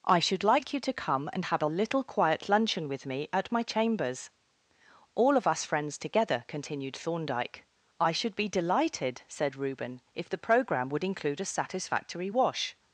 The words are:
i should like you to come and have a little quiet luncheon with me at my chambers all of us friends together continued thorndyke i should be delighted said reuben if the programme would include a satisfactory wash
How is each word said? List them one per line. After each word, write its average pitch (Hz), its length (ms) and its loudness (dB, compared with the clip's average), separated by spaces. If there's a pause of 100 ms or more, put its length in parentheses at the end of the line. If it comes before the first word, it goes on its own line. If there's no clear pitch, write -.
i 185 120 6
should 175 260 0
like 247 300 4
you 285 60 -2
to 262 140 -2
come 139 380 -2
and 180 140 -4
have 165 180 0
a 156 160 0
little 254 280 0
quiet 160 440 2
luncheon 202 400 2
with 139 200 -6
me 135 260 -4
at 190 180 0
my 233 120 0
chambers 208 640 0 (880)
all 262 200 6
of 240 120 4
us 160 180 0
friends 151 320 -2
together 156 500 0
continued 139 480 -6
thorndyke 151 720 -4 (340)
i 165 120 4
should 190 240 -2
be 208 120 -2
delighted 180 800 0
said 139 280 -2
reuben 131 460 -6 (120)
if - 160 -8
the 180 80 -2
programme 180 520 2
would 147 140 -2
include 170 380 -2
a 196 40 -4
satisfactory 175 840 -4
wash 202 480 0 (180)